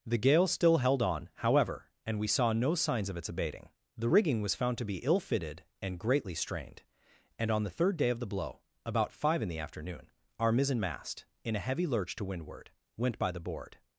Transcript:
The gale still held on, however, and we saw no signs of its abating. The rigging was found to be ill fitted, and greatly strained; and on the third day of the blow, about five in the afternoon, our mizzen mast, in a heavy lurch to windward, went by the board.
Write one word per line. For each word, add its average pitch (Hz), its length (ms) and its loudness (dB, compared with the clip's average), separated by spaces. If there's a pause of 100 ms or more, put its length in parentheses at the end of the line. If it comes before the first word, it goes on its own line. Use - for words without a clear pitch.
The 117 120 0
gale 143 300 6
still 165 300 4
held 127 260 2
on, 87 320 0
however, 120 560 0 (160)
and 110 120 -2
we 107 60 0
saw 117 280 2
no 120 200 2
signs 120 360 0
of 87 80 -4
its - 120 -6
abating. 82 400 -4 (260)
The 117 140 -2
rigging 151 320 4
was 101 160 -2
found 123 220 -2
to 117 80 -4
be 98 180 -4
ill 165 160 4
fitted, 82 440 -4 (180)
and 92 180 -4
greatly 113 340 -2
strained; - 500 -8 (540)
and 113 140 0
on 107 120 2
the 98 60 -2
third 175 280 0
day 135 100 2
of 120 120 -2
the 117 80 -6
blow, 90 340 -4 (240)
about 113 260 0
five 156 300 0
in 95 80 -2
the 80 100 -4
afternoon, 78 500 -8 (280)
our 113 160 4
mizzen 131 260 2
mast, - 460 -6 (180)
in 113 120 -2
a 95 100 -2
heavy 139 200 -2
lurch 113 300 -2
to 107 80 -4
windward, 82 460 -8 (260)
went 120 220 -2
by 95 140 0
the 85 100 -6
board. 82 360 -8 (200)